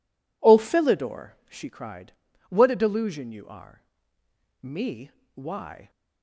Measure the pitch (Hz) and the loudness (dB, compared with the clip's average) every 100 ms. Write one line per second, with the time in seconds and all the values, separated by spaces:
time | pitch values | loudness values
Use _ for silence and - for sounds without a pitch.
0 | _ _ _ _ - 220 220 339 294 - | _ _ _ _ 8 8 6 0 2 0
1 | 120 - - _ _ - 135 - 117 90 | -4 -10 -16 _ _ -14 -14 -12 -14 -14
2 | 92 _ _ _ _ 185 247 220 220 208 | -20 _ _ _ _ 4 4 4 -2 -2
3 | 220 147 120 110 - 101 101 - _ _ | -6 -8 -12 -14 -16 -18 -18 -20 _ _
4 | _ _ _ _ _ _ 127 151 247 113 | _ _ _ _ _ _ -12 -8 -8 -8
5 | 139 _ _ - 135 196 78 - 107 _ | -16 _ _ -16 -12 -12 -12 -18 -20 _
6 | _ _ | _ _